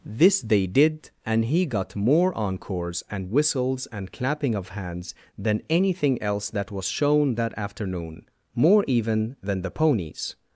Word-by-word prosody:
This 180 - +4
they 105 -5 +2
did 155 - +2
and 110 0 +1
he 170 +9 +2
got 105 -8 -3
more 150 - +3
encores 95 - -4
and 95 -3 -5
whistles 130 0 +1
and 100 -4 -8
clapping 135 -2 -1
of 95 -2 -5
hands 90 -2 -7 0.2
than 110 -1 0
anything 170 -6 +2
else 105 0 -2
that 100 -1 -4
was 95 -2 -3
shown 145 +4 +2
that 115 0 -2
afternoon, 95 -6 -6 0.3
more 190 - +6
even 115 -1 0
than 95 -1 -2
the 95 - -4
ponies. 120 - -1
110 Hz, 155 wpm, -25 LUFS, 95-145 Hz, 0.3 s, more